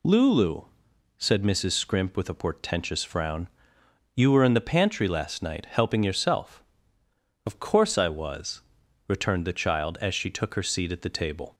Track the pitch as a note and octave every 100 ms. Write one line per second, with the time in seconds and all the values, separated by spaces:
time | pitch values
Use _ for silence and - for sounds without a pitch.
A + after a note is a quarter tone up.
0 | D#3+ G#3+ C4+ E3+ F2+ D2+ - _ _ _
1 | _ _ - G#2 G2+ F#2+ F#2+ - - G2
2 | F#2+ F#2+ F#2 E2+ E2+ - - E2+ - D#2+
3 | - F2 D#2 D#2 F2 _ _ _ _ _
4 | _ - C3 C#3 B2+ A#2 - E3 G#3 -
5 | G2 E2 D2 - E2 D#2 - - A2+ A2
6 | G#2 F#2+ - C#3+ - - _ _ _ _
7 | _ _ _ _ - - - G#3+ G#3+ -
8 | F2 D#2 D#2 C#2+ - - _ _ _ _
9 | - F#2+ - F#2 E2+ F2 G2 D#2 D2+ F2+
10 | G2+ - F#2+ - - - F#2 - F2 F2
11 | F2 - D#2+ D2+ C2+